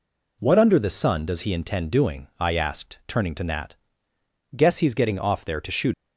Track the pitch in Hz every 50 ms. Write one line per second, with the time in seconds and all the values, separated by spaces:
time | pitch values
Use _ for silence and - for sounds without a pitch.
0 | _ _ _ _ _ _ _ _ 107 123 170 208 226 226 202 147 104 92 - -
1 | - 139 92 78 78 85 90 82 - 107 92 85 82 - 107 92 82 80 98 131
2 | 143 95 71 69 69 _ _ _ 87 87 85 82 76 76 73 - - _ - _
3 | _ - - 120 101 85 78 - 90 82 78 76 71 - - _ _ _ _ _
4 | _ _ _ _ _ _ _ _ _ _ - 113 147 175 170 - 175 143 113 135
5 | 120 110 101 - - 101 98 - - - 80 76 - - - - - 135 - _
6 | _ _ _